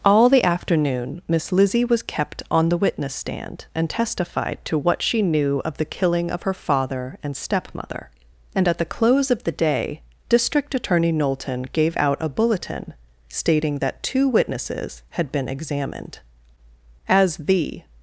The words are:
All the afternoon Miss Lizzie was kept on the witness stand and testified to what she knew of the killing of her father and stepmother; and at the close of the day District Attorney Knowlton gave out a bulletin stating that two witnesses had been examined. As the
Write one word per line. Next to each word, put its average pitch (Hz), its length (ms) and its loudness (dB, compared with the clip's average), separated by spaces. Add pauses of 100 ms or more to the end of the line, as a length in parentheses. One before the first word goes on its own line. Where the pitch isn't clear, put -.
All 220 260 6
the 262 140 6
afternoon 151 840 0
Miss 165 240 0
Lizzie 196 340 4
was 233 160 2
kept - 480 -6
on 165 200 2
the 170 80 2
witness 156 360 -2
stand - 540 -8 (100)
and 160 140 0
testified - 760 -4
to 156 140 -2
what 165 240 0
she 220 200 0
knew 147 420 2
of 156 120 -4
the 156 80 -2
killing 175 460 0
of - 140 -6
her 190 100 -2
father 135 680 -2
and 143 140 -6
stepmother; - 760 -6 (440)
and 185 140 4
at 170 100 0
the 165 60 0
close 254 440 2
of 226 140 0
the 170 80 -2
day 147 520 -2 (260)
District - 440 2
Attorney 170 380 2
Knowlton 135 520 0 (100)
gave 160 240 0
out 143 240 2
a 160 80 -2
bulletin 220 680 -2 (340)
stating 151 500 0
that 135 260 -4
two 269 240 0
witnesses - 840 -2
had 160 220 -2
been 139 160 -2
examined. 139 720 -6 (880)
As 190 280 4
the 165 460 0 (200)